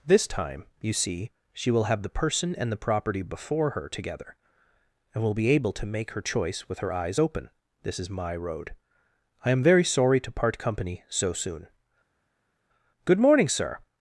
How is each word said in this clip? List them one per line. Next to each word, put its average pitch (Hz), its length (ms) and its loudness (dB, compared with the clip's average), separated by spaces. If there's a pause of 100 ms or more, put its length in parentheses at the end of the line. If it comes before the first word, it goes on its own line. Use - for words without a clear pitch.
This 185 200 6
time, 73 400 -6 (160)
you 107 120 -2
see, 92 380 -4 (220)
she - 160 -2
will 117 140 4
have 104 180 0
the - 80 -8
person 175 480 -2
and 120 140 -2
the 104 60 -2
property 107 440 -2
before 147 500 -2
her 71 160 -6
together, - 480 -10 (800)
and 113 100 -2
will 107 120 2
be 110 140 2
able 131 240 2
to - 120 -4
make 107 260 -6
her 104 100 -6
choice - 460 -4
with - 120 -8
her 92 120 -4
eyes 90 280 -2
open. 151 320 0 (340)
This - 160 -6
is 90 100 -8
my 87 260 -6
road. 82 380 -8 (680)
I 127 60 2
am 127 140 2
very 175 200 8
sorry 131 380 4
to - 100 -12
part - 260 0
company 101 500 -6
so 90 260 -2
soon. 85 340 -8 (1400)
Good 185 140 6
morning, 254 300 6
sir! 65 300 -4 (220)